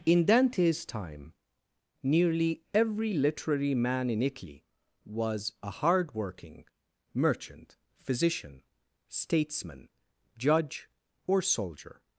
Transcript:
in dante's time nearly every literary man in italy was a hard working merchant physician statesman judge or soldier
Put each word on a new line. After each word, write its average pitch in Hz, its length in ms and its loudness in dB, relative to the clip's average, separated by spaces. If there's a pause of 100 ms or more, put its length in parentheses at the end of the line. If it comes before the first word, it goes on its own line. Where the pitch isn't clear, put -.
in 170 220 4
dante's 202 580 4
time 80 500 -8 (680)
nearly 165 640 2 (100)
every 220 400 2
literary 143 640 2
man 127 340 0
in 113 140 0
italy 82 400 -6 (420)
was 110 560 -4
a 101 80 -6
hard 160 460 0
working 90 500 -8 (500)
merchant 127 640 -2 (220)
physician 127 640 -2 (480)
statesman 90 800 -4 (480)
judge 151 500 0 (380)
or 190 160 2
soldier - 580 -4 (180)